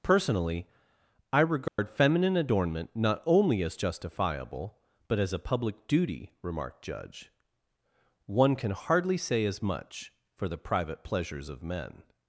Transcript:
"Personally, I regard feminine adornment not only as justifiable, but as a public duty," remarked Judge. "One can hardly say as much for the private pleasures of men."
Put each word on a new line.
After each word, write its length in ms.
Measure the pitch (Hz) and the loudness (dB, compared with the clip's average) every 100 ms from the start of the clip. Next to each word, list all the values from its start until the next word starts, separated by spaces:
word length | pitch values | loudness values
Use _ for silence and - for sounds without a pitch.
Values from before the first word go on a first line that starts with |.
"Personally, 640 | - 196 170 101 82 85 - _ _ _ _ _ _ | 4 2 4 0 0 -2 -8 _ _ _ _ _ _
I 100 | 139 | 2
regard 460 | 160 151 - - 104 | 2 0 -2 -4 -4
feminine 480 | - 143 165 185 | 2 4 4 2
adornment 540 | 185 139 104 87 80 - | 0 2 2 2 -2 -6
not 260 | 113 110 107 | -2 0 0
only 360 | 165 180 202 107 | 4 4 4 2
as 160 | 82 - | 0 -2
justifiable, 1000 | 92 - 87 - 90 71 60 65 98 _ _ _ _ | -4 -2 -8 -2 -2 -2 -8 -8 -10 _ _ _ _
but 120 | 104 | 0
as 120 | 95 | 0
a 80 | 92 | -2
public 480 | - 123 117 - - | -2 -2 -2 -6 0
duty," 460 | 151 170 69 - _ | 2 2 -4 -10 _
remarked 400 | 90 82 65 - | -6 -4 -6 -8
Judge. 500 | - 58 50 - - _ _ _ _ _ _ _ _ _ | -10 -8 -10 -16 -20 _ _ _ _ _ _ _ _ _
"One 300 | - 101 135 | -4 4 4
can 160 | 131 110 | 4 -2
hardly 460 | 95 - 170 180 185 | -4 2 2 2 -2
say 280 | - 117 | 0 0
as 160 | 104 95 | 0 0
much 500 | 101 73 - - - _ _ | -2 -4 -8 -16 -16 _ _
for 120 | _ 95 | _ -6
the 100 | 80 | -6
private 460 | - 95 80 78 | -2 -2 -2 -8
pleasures 480 | - 98 - 76 73 | -4 -4 -4 -8 -10
of 120 | 65 | -10
men." 420 | 82 90 53 - _ _ | -6 -6 -8 -14 _ _